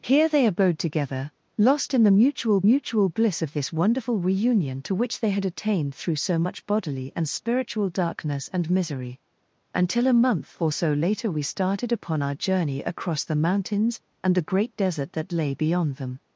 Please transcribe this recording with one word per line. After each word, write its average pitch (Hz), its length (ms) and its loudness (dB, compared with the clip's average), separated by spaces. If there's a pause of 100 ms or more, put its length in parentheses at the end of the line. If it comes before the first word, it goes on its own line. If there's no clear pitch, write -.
Here 294 240 4
they 285 200 4
abode 180 320 2
together, 143 500 -2 (300)
lost 262 340 2
in 254 80 4
the 202 160 6
mutual 220 480 2
mutual 214 440 2
bliss 208 340 0
of 147 100 -4
this 143 180 -4
wonderful 220 460 0
reunion 190 680 0
to 196 120 -2
which 233 260 -4
they 214 80 0
had 196 160 -2
attained 175 480 -2
through - 220 -4
so 165 240 -2
much - 260 -2
bodily 139 500 -4
and 160 140 -2
spiritual 233 640 -4
darkness 160 600 -4
and 170 200 -2
misery, 135 480 -2 (560)
until 233 320 0
a 262 60 4
month 233 460 2
or 156 140 0
so 151 220 -2
later 175 400 0
we 151 100 -2
started 196 480 -2
upon 156 320 -2
our 139 120 -2
journey 156 480 -2
across 165 420 -4
the 156 100 -2
mountains 202 640 0 (240)
and 185 120 2
the 175 140 0
great 202 280 0
desert 165 360 -2
that 160 200 -6
lay 156 200 0
beyond 156 440 0
them. 131 240 -6 (140)